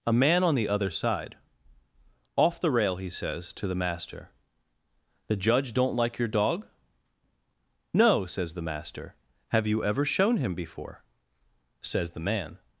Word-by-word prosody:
A 115 - +3
man 150 +10 +5
on 170 -5 +4
the 115 -5 +1
other 100 -1 0
side 80 - -2 1.0
off 170 0 +3
the 165 -2 +2
rail 105 -7 +2
he 95 0 -7
says 85 0 -4
to 100 - -5
the 95 - -2
Master, 85 -1 -4 1.0
"The 110 - +1
judge 115 +5 +2
don't 130 +1 +2
like 120 -1 0
your 120 - 0
dog?" 115 - 0 1.3
"No," 220 - +6
says 90 -2 -3
the 85 - -6
Master. 75 -2 -7 0.3
"Have 110 -1 +2
you 110 +1 +1
ever 105 +8 +1
shown 195 +10 +3
him 105 - -2
before?" 85 -2 -10 0.8
says 85 0 0
the 85 - -11
man. 90 -2 -3
105 Hz, 155 wpm, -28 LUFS, 90-130 Hz, 1.3 s, No